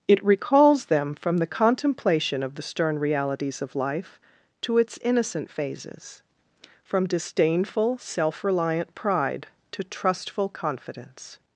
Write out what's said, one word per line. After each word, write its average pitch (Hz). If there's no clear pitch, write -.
It 202
recalls 277
them 147
from 170
the 165
contemplation 220
of 135
the 143
stern 156
realities 143
of 135
life 143
to 233
its 233
innocent 233
phases, -
from 185
disdainful, 185
self -
reliant 165
pride 143
to -
trustful -
confidence. 131